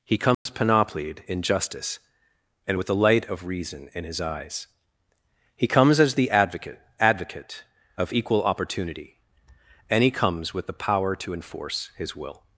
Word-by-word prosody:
He 110 - +1
comes 125 +2 +1
panoplied 110 -10 +1
in 90 -1 -5
justice 85 - -1 0.7
and 95 -1 0
with 95 - -4
the 100 - +1
light 105 +3 +4
of 90 -1 -7
reason 90 -2 -7
in 85 - -7
his 80 +1 -5
eyes. 80 -4 -6 0.9
He - - +1
comes 145 +4 +6
as 145 -5 +6
the 130 -2 +2
advocate 100 -1 +1 0.2
advocate - - 0 0.3
of - - -2
equal 115 -2 +1
opportunity 85 -5 -4 0.7
and 110 +2 +4
he 130 - +6
comes 85 -10 -1
with - - -6
the - - -7
power 95 -2 0
to 90 - -8
enforce 85 -1 -6
his - - -6
will. - - -12
100 Hz, 155 wpm, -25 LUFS, 85-115 Hz, 0.9 s, comes